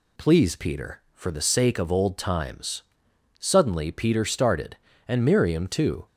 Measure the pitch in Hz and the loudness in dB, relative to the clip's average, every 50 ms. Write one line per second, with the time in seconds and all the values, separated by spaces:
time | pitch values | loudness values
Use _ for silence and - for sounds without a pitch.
0 | _ _ _ - - 147 170 175 127 85 - - - 87 69 69 60 - - _ | _ _ _ -2 4 6 6 6 6 2 0 -4 -6 -6 -6 -6 -10 -12 -14 _
1 | _ _ _ _ - 92 80 73 - - - 127 127 123 113 - 90 80 90 95 | _ _ _ _ -8 -8 -6 -4 -2 0 2 2 2 2 2 0 -2 0 0 0
2 | 98 101 92 - - 101 90 82 73 62 - - - - - - _ _ _ _ | 0 0 -2 -4 -4 -4 -2 -2 -4 -6 -10 -12 -10 -10 -10 -10 _ _ _ _
3 | _ _ _ _ _ _ _ _ - - - 190 170 120 87 80 76 80 85 - | _ _ _ _ _ _ _ _ -6 2 4 4 4 4 -2 -2 -4 -4 -6 -2
4 | - 113 110 110 107 - - - 131 117 95 73 - - - _ _ _ _ _ | -2 0 0 0 -2 -2 -2 0 0 0 0 0 -4 -10 -14 _ _ _ _ _
5 | _ - 120 127 117 139 196 214 117 85 82 80 90 95 - - 156 107 69 - | _ -4 -2 0 2 4 4 4 4 2 0 -2 -4 -4 -2 0 0 0 -2 -4
6 | - _ _ | -10 _ _